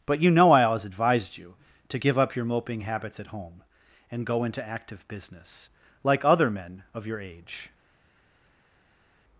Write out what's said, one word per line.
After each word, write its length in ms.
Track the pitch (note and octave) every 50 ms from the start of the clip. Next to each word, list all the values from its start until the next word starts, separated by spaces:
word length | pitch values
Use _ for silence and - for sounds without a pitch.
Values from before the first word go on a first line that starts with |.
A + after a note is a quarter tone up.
| _
But 160 | - D3 D3+
you 100 | E3 F3+
know 200 | E3 E3 F3+ F3
I 120 | D3+ C3 B2
always 220 | A2 A2+ A2 G#2+
advised 520 | G#2 F#2 G2 A2+ A#2+ B2 A#2+ F#2+ - -
you 180 | - F2 F2 F#2+ _ _ _ _ _ _ _
to 80 | -
give 220 | B2 - C#3 C3
up 180 | C3 C3+ - -
your 100 | B2+ A#2
moping 360 | A#2 A#2+ A#2+ A#2 - A#2+ A2
habits 380 | G2+ A2 A2+ G#2+ A2 G#2+ - -
at 80 | G#2
home, 360 | - - G#2+ F2+ E2 F2 F2+ _ _ _ _ _ _ _ _ _ _
and 140 | A#2 A#2+ A#2
go 180 | A2 A#2+ A#2 A#2+
into 220 | A#2 A2 C3+ A#2+
active 420 | G#2+ A2+ A2+ - - A2 G#2 -
business, 640 | - G#2+ G2+ - - F#2 E2+ E2+ - - - - - _ _ _ _ _ _ -
like 200 | C#3 C#3 C#3 -
other 260 | D3 E3+ F3 D#3 A#2+
men 340 | G#2 G2 F2 E2+ F2+ F#2+ - _ -
of 120 | A#2 G2+
your 140 | A2 A2 G#2+
age. 500 | G2 F#2 E2+ E2+ E2+ - - - - - _ _ _ _ _ _ _ _ _ _ _ _ _ _ _ _ _ _ _ _ _ _ _ _ _ _ _ _ _ _ _ _ _